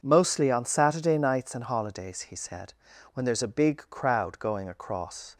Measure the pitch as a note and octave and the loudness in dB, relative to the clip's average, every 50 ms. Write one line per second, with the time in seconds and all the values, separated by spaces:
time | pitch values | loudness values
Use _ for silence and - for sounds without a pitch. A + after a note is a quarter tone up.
0 | - C3+ D3 E3+ F#3 - - - D3 C3+ B2 A#2+ A#2+ - - - D3 D3+ D3+ E3 | 4 6 6 6 6 4 2 2 2 2 2 0 0 0 2 4 4 4 4 2
1 | D#3 E3 D#3 D3+ D3 C3+ C3 C3 B2 - - B2 A#2+ A#2+ B2+ A2+ G#2+ G#2+ G2+ - | 0 2 2 2 2 2 0 0 -4 -6 -10 -10 -6 -2 -2 -2 -2 -4 -8 -10
2 | F#2 F#2 F2+ - - - F#2 - - - F2 F2 G2 - _ _ _ _ - - | -12 -10 -10 -12 -12 -12 -12 -14 -12 -12 -12 -14 -14 -16 _ _ _ _ -20 -20
3 | - - _ C3 B2+ B2 A#2 G#2+ B2 G2+ A2 - D3+ D#3 D3 - - _ - - | -20 -12 _ -4 0 0 0 0 -2 -2 2 4 4 4 2 0 -10 _ -12 -2
4 | - C3+ B2 A2 F#2+ F2 - _ - A2 G#2+ G2 F#2+ F#2 F2 - - - G#2 F#2 | 0 2 2 2 0 -2 -6 _ -4 -2 -2 -2 -6 -8 -10 -12 -8 -6 -4 -4
5 | E2+ E2 - - - - - | -6 -8 -10 -16 -16 -16 -18